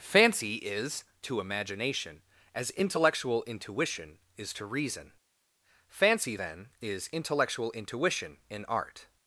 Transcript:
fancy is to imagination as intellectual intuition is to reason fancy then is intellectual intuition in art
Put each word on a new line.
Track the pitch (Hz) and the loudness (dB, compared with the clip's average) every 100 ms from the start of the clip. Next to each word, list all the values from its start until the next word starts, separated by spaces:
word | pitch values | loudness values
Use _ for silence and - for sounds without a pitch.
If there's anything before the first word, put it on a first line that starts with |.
fancy | - 196 226 - 110 | 6 8 8 4 -4
is | 110 101 101 135 - - _ | -6 -4 -4 -4 -6 -10 _
to | - 120 | -2 -2
imagination | 95 101 101 98 127 143 - 151 _ _ _ | 0 -4 -4 -4 -2 -2 -8 -14 _ _ _
as | 113 123 | -6 -6
intellectual | - 190 160 160 - 131 117 | 0 0 6 4 4 0 0
intuition | 117 110 - 104 165 - 78 - _ | 0 -10 -6 -2 -2 -2 -10 -16 _
is | - 104 | -12 -10
to | - | -8
reason | 104 127 139 - - _ _ _ _ _ _ _ _ | -6 -4 -2 -6 -10 _ _ _ _ _ _ _ _
fancy | - 196 226 - | 4 4 4 0
then | 104 87 82 110 _ | -4 -6 -8 -16 _
is | 110 95 - | -4 -4 -4
intellectual | 165 151 147 131 - 117 | -6 0 2 2 2 -4
intuition | 113 104 120 175 - 80 71 _ | -4 -8 0 0 0 -6 -14 _
in | 104 104 | -10 -2
art | 113 - - - _ | -2 -2 -12 -20 _